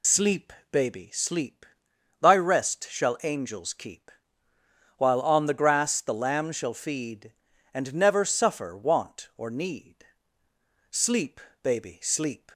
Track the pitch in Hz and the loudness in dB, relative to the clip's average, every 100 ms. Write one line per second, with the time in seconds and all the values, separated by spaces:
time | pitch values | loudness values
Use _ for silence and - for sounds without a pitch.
0 | - - 208 180 - - _ 147 127 95 | 0 2 2 0 -6 -20 _ 0 0 -4
1 | 90 - - 175 127 _ - _ _ _ | -12 -8 -4 -4 -6 _ -20 _ _ _
2 | _ _ 165 190 175 165 - - - - | _ _ 6 6 6 2 2 -8 -10 -2
3 | 131 120 156 147 120 104 85 - 113 85 | -2 0 -6 -6 -6 -10 -12 -12 -14 -16
4 | - _ _ _ _ _ _ _ _ _ | -20 _ _ _ _ _ _ _ _ _
5 | 131 127 143 156 151 147 147 147 147 - | 2 2 4 2 2 2 4 4 0 -2
6 | - 110 127 147 160 156 127 110 - 139 | -4 -2 -2 -2 -4 -6 -6 -6 -8 -8
7 | 117 104 113 _ _ _ _ 131 135 151 | -8 -12 -18 _ _ _ _ -8 -6 2
8 | 202 202 196 - 220 - 90 95 127 160 | 4 4 0 0 0 -2 -12 -6 0 0
9 | - - - - 113 120 185 135 - _ | 0 -16 -20 -10 -8 -6 -6 -8 -14 _
10 | _ _ _ _ _ _ _ _ _ - | _ _ _ _ _ _ _ _ _ -4
11 | - 233 165 - - _ 135 117 92 85 | 0 0 -2 -10 -20 _ -2 -2 -4 -12
12 | - - 156 117 _ | -6 -4 -4 -8 _